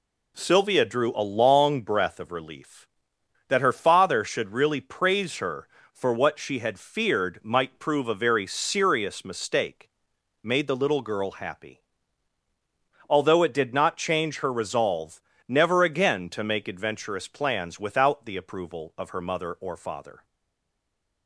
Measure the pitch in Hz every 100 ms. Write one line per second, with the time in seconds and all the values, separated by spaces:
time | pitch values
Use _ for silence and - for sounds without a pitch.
0 | _ _ _ - - 180 202 175 107 123
1 | 117 - 104 104 123 143 147 143 104 104
2 | 90 - 78 85 78 73 - - _ _
3 | _ _ _ _ _ 131 131 - 160 170
4 | 190 123 101 - 101 113 151 156 - -
5 | 180 196 180 - 92 71 - _ _ _
6 | 127 117 143 - - 131 113 101 - -
7 | 226 117 92 - 110 123 135 _ - 147
8 | 120 98 120 113 95 - - 202 196 135
9 | 98 - 92 - - 147 85 _ _ _
10 | _ _ _ _ 107 131 143 131 139 147
11 | 110 101 98 - 90 76 78 - _ _
12 | _ _ _ _ _ _ _ _ _ _
13 | - 147 143 170 170 139 123 135 160 -
14 | - 160 160 - 139 120 101 120 110 85
15 | 80 - _ _ - 131 170 180 175 147
16 | 190 101 87 - 107 107 110 95 110 107
17 | - 95 - - 143 110 87 80 104 131
18 | 139 143 - 95 - 98 85 85 80 -
19 | 92 92 90 90 85 87 90 82 92 73
20 | 71 - _ _ _ _ _ _ _ _
21 | _ _